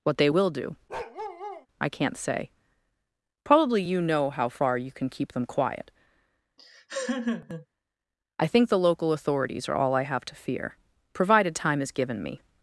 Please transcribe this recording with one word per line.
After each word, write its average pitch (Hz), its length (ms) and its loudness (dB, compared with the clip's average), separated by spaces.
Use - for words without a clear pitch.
What 151 140 0
they 147 120 6
will 180 240 2
do, 143 260 -8
I 151 80 0
can't - 280 -2
say. - 340 -6
Probably 262 400 4
you 180 200 0
know 151 280 2
how 139 180 -2
far 127 300 0
you 127 140 -6
can 131 180 -4
keep - 220 -6
them 123 160 -4
quiet." - 420 -2
"I 160 100 2
think 240 200 4
the 185 180 2
local 165 280 2
authorities 143 560 -2
are - 80 0
all 135 180 2
I 131 80 2
have 139 240 -4
to - 80 -14
fear, - 420 -8
provided 190 420 4
time 147 260 0
is 135 120 -4
given 120 280 -2
me." 71 220 -8